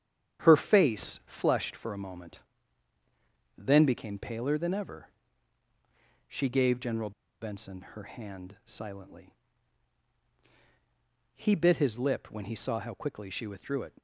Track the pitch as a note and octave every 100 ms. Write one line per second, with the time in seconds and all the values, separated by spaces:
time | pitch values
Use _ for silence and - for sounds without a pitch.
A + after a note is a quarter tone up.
0 | _ _ _ _ - D#3 - G#3 D3+ G#2+
1 | - - - - D#3+ A#2+ - - A#2 G2+
2 | F#2+ F2+ F2 - _ _ _ _ _ _
3 | _ _ _ _ _ - G#2 D3 D3 A#2+
4 | A2 G2+ - A2+ B2+ D3+ E3+ F#3+ F3 D#2
5 | - _ _ _ _ _ _ _ _ _
6 | _ _ _ - C3 C3 B2+ B2 B2 A2+
7 | G#2+ - _ _ A2 G2+ - F#2 F#2 -
8 | G2 - G#2+ F#2+ F#2 G2 - - G#2+ G2
9 | F#2+ E2+ F#2 _ _ _ _ _ _ _
10 | _ _ _ _ _ _ _ _ _ _
11 | _ _ _ _ - F#3+ F3 E3+ C#3 A2
12 | C3+ A#2+ - A2 F#2+ A2 - A2+ A2+ G2+
13 | D3 - G2 - G#2+ G2 - C#3 E2+ -